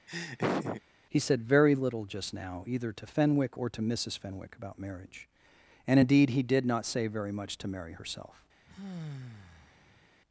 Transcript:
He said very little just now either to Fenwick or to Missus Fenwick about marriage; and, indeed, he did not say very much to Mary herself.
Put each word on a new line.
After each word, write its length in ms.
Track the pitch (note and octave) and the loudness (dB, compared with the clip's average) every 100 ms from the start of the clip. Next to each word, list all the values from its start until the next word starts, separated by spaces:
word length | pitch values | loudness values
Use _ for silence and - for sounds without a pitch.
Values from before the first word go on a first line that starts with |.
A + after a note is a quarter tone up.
| - E3+ E3+ B2 - - - - _ _ _ | -12 -12 -10 -4 -2 -2 -4 -8 _ _ _
He 100 | D3 | -2
said 240 | - C3 | 2 0
very 320 | A2+ C#3 D3+ | 4 6 6
little 300 | C3+ C3 A#2 | 4 0 -4
just 300 | G2+ G2+ - | -8 -8 -8
now 280 | G2 F#2+ F2+ A#2 | -8 -8 -8 -4
either 260 | B2 A#2 | -4 -4
to 140 | - - | -8 -6
Fenwick 500 | - D3 C#3+ C3 - | 2 4 4 0 -2
or 140 | B2 | -6
to 120 | - | -2
Missus 360 | A2 A#2 - - | -2 -2 -6 -8
Fenwick 380 | G2+ G2 - - | -10 -10 -12 -12
about 200 | G2 G2+ | -12 -10
marriage; 520 | G2 F2+ G2 - - _ _ _ _ _ - | -10 -10 -14 -20 -20 _ _ _ _ _ 4
and, 120 | C3+ | 6
indeed, 340 | C3 C#3+ C#3 | 8 8 6
he 100 | B2+ | 4
did 240 | B2 C3+ | 2 2
not 180 | B2 A#2 | 4 0
say 240 | - B2+ A2 | -2 -2 -2
very 240 | G#2+ G#2 | -4 -6
much 280 | G2+ G2 - | -6 -8 -8
to 80 | G#2 | -6
Mary 260 | F#2+ E2 | -6 -10
herself. 500 | F2 - - - - _ _ _ - G3 F3+ D#3 C3+ B2+ G#2+ F2+ D#2+ D2 _ _ _ _ _ _ | -12 -12 -12 -14 -20 _ _ _ -16 -12 -10 -10 -10 -12 -16 -20 -20 -20 _ _ _ _ _ _